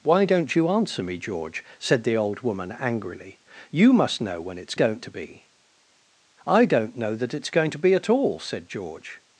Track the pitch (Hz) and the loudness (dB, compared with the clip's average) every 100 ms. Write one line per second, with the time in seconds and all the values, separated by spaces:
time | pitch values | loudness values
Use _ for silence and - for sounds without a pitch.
0 | 147 185 190 185 143 165 165 208 202 - | 4 4 6 2 4 2 2 2 0 -4
1 | 90 90 113 87 80 - - - - 135 | -6 -6 -6 -6 -6 -10 -16 -12 0 2
2 | 117 113 104 101 120 98 90 113 127 113 | 2 0 0 -2 -4 -4 -8 -6 -4 -4
3 | 98 87 95 - _ - - 143 233 240 | -6 -14 -18 -20 _ -20 -6 4 6 6
4 | 131 - 107 87 87 90 - - 123 107 | 4 0 -4 -6 -8 -12 -10 0 0 0
5 | - 101 - - _ _ _ _ _ _ | -10 -12 -14 -16 _ _ _ _ _ _
6 | _ _ _ _ - 196 240 135 110 123 | _ _ _ _ 2 4 4 2 0 -4
7 | 110 110 123 151 - 170 160 147 185 185 | -4 -2 -4 -6 -2 0 0 0 2 2
8 | - 254 254 80 - 104 87 110 87 80 | 2 2 2 -4 -8 -10 -8 -10 -10 -12
9 | - - _ | -16 -20 _